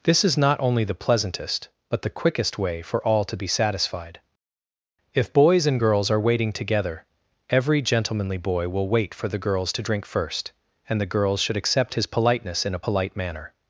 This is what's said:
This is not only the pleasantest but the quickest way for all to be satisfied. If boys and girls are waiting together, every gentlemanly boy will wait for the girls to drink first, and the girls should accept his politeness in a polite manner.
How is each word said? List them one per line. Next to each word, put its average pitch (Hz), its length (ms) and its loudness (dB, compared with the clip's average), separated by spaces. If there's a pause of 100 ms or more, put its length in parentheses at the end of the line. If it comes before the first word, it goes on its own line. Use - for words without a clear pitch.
This 165 220 4
is 160 100 2
not 143 240 4
only 123 240 2
the 98 120 -2
pleasantest 101 720 -2 (200)
but - 120 -2
the - 80 -4
quickest - 480 -2
way 87 240 -2
for - 240 -4
all 110 200 2
to 104 120 -8
be 98 100 -6
satisfied. 95 720 -4 (920)
If 127 200 0
boys 156 340 6
and 135 120 0
girls 107 320 2
are 107 100 4
waiting 113 320 2
together, 98 520 -2 (460)
every 139 320 2
gentlemanly 107 560 0
boy 90 320 -2
will 98 180 -2
wait 110 240 0
for - 160 -6
the 98 120 -2
girls 95 340 -2
to - 100 -6
drink 104 220 -2
first, - 480 -6 (360)
and 107 120 0
the 101 60 0
girls 101 340 0
should - 160 -2
accept - 380 -2
his 110 120 -2
politeness 117 580 -2
in 101 100 -2
a 87 120 -6
polite 95 320 -2
manner. 82 380 -8 (160)